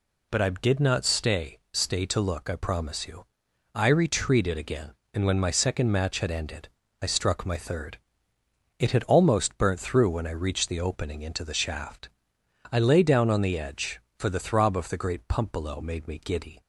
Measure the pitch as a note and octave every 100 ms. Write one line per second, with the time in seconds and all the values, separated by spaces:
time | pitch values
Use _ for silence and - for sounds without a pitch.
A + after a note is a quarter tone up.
0 | _ _ _ A2 G2 F#2 A#2+ C3+ C#3+ B2+
1 | - - A#2+ F#2+ D2+ - _ - - F#2
2 | F#2+ A2+ F#2+ D#2 - F2+ - F2 D#2 -
3 | - D#2 - _ _ _ _ A2 A2 D#3
4 | E3+ - - B2+ F2+ D#2+ D2+ D2+ D2 -
5 | _ A2 G2 F#2+ F2+ - C3 - B2 G2+
6 | F#2+ - F#2+ E2 D#2+ D2+ - _ _ _
7 | F#2+ - G#2 F2+ F#2+ E2 - E2+ D2 -
8 | _ _ _ _ _ _ _ _ A2+ A#2+
9 | - C#3+ F3+ G#2 - _ G2+ F2+ - C3
10 | G#2+ E2 E2 E2 F#2 F2+ - E2+ F2+ -
11 | D2+ D2+ D#2 - D2+ D2+ - D2 C#2+ -
12 | - _ _ _ _ _ - A#2+ A#2 D#3+
13 | D#3 B2+ A2+ G#2 F#2+ F2 C#2+ - - -
14 | _ _ A2 F#2 - A2 G#2+ F#2 - F#2
15 | F#2 F2 _ - G2 E2 D2+ C#2+ E2 E2
16 | - D2+ - F2 - -